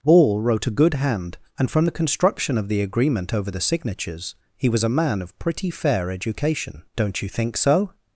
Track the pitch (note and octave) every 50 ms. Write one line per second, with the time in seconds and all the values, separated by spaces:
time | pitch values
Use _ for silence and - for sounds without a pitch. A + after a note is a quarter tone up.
0 | _ D3 E3 F3+ D#3 A2 G2+ G#2 A2 A#2+ A2+ A2 - A#2+ G#2+ A2+ D3+ E3+ D3+ C3+
1 | C3+ C#3 A#2 G2 F2 F2 - - - _ _ - C3+ - - D#3 D#3+ E3+ - -
2 | E3 D#3 - - - G3 - - - - C3 A2 G2+ G2+ G#2+ G2+ G2+ G2 - A#2
3 | B2+ D3+ C3+ F#2+ F2+ F2+ A#2 G#2+ G2 G2 F2 F#2 - - E3+ E3 - A2+ F#2 -
4 | - - E2 E2 E2+ - - _ _ _ _ _ - B2 A2+ A2+ G#2+ A2+ A#2+ D3+
5 | E3 D3 A2 G2 F2+ F2 _ _ - F3 D#3 - - F3+ - - - D3+ A#2+ G2
6 | F2+ F2+ F#2 F#2 - A2+ G#2 - C#3+ D#3 D#3 - - - - - - _ _ -
7 | G#2+ G2+ F#2+ - G2 F#2 - - A2+ A#2 A2+ - - C#3 D3 F#3 G#3 F#3+ _ _
8 | _ _ _